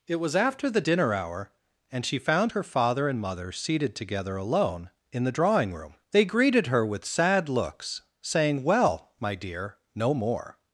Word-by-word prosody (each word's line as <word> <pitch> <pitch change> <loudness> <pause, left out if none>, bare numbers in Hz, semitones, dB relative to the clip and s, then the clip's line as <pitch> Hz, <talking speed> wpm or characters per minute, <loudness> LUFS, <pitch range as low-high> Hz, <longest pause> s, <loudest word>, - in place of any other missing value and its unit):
It 170 - -1
was 165 0 -2
after 265 +7 +2
the 225 -5 +2
dinner 170 - +2
hour, 95 +1 -5 0.4
and 125 -2 -5
she 140 - -1
found 180 - +2
her 205 -2 -2
father 140 +1 +1
and 130 -4 -2
mother 95 -2 -7
seated 155 0 -2
together 95 -2 -5
alone 95 -3 -1 0.2
in 125 -1 -2
the 130 - +1
drawing 155 - +2
room. 80 -2 -13 0.2
They 205 +1 +7
greeted 245 +4 +4
her 120 -3 +2
with 105 -2 -5
sad 180 -1 +2
looks, 115 - -4 0.2
saying 150 -4 +1
"Well, - - +2
my 105 -1 -3
dear!" 95 +1 -9 0.2
no - - +1
more. - - -4
130 Hz, 180 wpm, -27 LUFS, -, 0.4 s, They